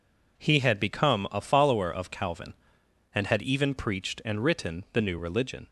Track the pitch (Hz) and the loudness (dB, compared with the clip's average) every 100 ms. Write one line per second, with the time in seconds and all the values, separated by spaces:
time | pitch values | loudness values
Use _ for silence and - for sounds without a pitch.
0 | _ _ _ _ - 151 123 104 107 - | _ _ _ _ 2 4 4 2 -2 2
1 | 151 110 98 101 - 139 147 113 87 92 | 2 2 0 -4 2 4 6 4 0 -4
2 | 90 - 98 85 104 - _ _ _ _ | -8 -6 -6 -4 -10 -14 _ _ _ _
3 | _ 104 104 110 127 135 139 135 120 95 | _ -4 0 0 0 0 0 -2 -4 -4
4 | - - 110 104 131 170 87 82 - 120 | -6 -8 -6 -2 -2 -2 -4 -8 -4 -2
5 | 104 85 85 95 127 - - | 0 -2 -2 -2 -4 -8 -14